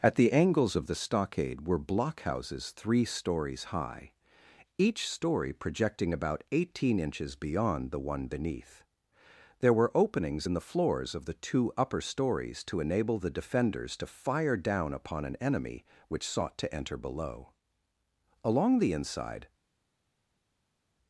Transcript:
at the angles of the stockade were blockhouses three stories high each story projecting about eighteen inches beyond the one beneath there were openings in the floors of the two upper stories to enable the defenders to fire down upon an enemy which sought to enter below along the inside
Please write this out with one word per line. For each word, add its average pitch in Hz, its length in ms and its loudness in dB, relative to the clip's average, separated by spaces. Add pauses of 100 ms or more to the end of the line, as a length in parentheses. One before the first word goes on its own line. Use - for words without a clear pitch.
at 110 120 6
the 117 180 8
angles 156 420 4
of 85 120 0
the 85 80 -2
stockade 76 720 -2
were 87 100 2
blockhouses 78 960 -4
three 117 320 2
stories 78 600 -4
high 64 480 -8 (680)
each 220 280 2
story 101 460 -2
projecting 95 580 0
about 76 400 -2
eighteen 135 480 2
inches 73 360 -4
beyond 78 560 0
the 71 80 -4
one 69 260 -4
beneath 71 580 -6 (760)
there 123 160 8
were 113 200 4
openings 80 520 2
in 90 80 0
the 85 100 0
floors 85 540 0
of 71 80 -8
the 82 80 -6
two - 440 0
upper 92 240 0
stories 78 600 -4
to - 160 -4
enable 104 400 0
the 90 100 -2
defenders 82 680 -2
to 76 100 -6
fire 143 480 -2
down 90 380 0
upon 76 320 -6
an 67 160 -4
enemy 69 420 -2 (240)
which - 220 -4
sought - 300 -4
to - 140 -4
enter 73 240 -6
below 65 540 -8 (960)
along 180 340 4
the 139 140 4
inside 60 560 -4 (1600)